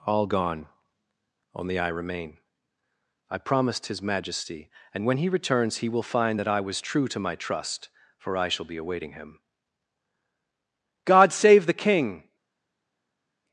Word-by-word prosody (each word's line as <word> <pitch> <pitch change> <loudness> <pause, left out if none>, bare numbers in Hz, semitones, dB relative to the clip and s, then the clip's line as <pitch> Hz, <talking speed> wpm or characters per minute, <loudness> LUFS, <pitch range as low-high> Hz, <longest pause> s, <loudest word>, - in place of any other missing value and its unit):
All 105 0 +1
gone, 85 -6 -3 0.9
only 90 +1 -5
I 85 -1 -1
remain. 85 -2 -8 0.9
I - - -5
promised 130 -3 -1
his 105 -4 -7
majesty, 90 -6 -6 0.2
and 100 +3 -6
when 130 +1 +2
he 175 +6 -1
returns 125 -11 0
he 115 - -4
will 115 0 -2
find 115 -1 -1
that 100 +1 -4
I 105 -1 +1
was 95 -1 -5
true 145 -5 -2
to 110 - -6
my 85 -4 -4
trust, - - -6 0.3
for 95 -1 -6
I 90 -1 0
shall 85 - -3
be 85 0 -11
awaiting 80 -2 -8
him. 75 0 -18 1.7
God 185 -2 +8
save 205 -4 +8
the 170 - +2
King!" 135 - 0
100 Hz, 145 wpm, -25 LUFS, 85-125 Hz, 1.7 s, God